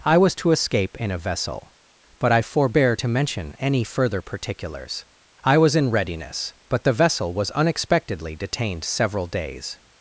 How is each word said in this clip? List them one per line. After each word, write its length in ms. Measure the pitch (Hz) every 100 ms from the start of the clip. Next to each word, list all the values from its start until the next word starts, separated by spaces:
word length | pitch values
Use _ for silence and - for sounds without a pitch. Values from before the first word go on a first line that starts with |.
I 140 | 151 170
was 160 | 190
to 160 | - 170
escape 480 | 160 - 113 95 -
in 120 | 110
a 60 | 92
vessel; 540 | 90 87 - 60 - _ _ _ _ _
but 140 | 120
I 100 | 117
forbear 540 | - 156 135 151 131 113
to 120 | 120
mention 500 | 120 143 - 76 -
any 240 | 139 135
further 380 | 110 - 127 95
particulars. 840 | - 98 - 98 85 71 64 - - _ _ _
I 140 | 131 147
was 180 | 160
in 160 | 156 135
readiness, 640 | 110 90 82 71 - - _ _
but 140 | 123
the 100 | 147
vessel 400 | 117 160 - 87
was 180 | 87 101
unexpectedly 840 | - 165 - - 170 - 87 80
detained 500 | 78 98 - 113 85
several 420 | - - 110 101 87
days. 520 | 95 76 65 - - _ _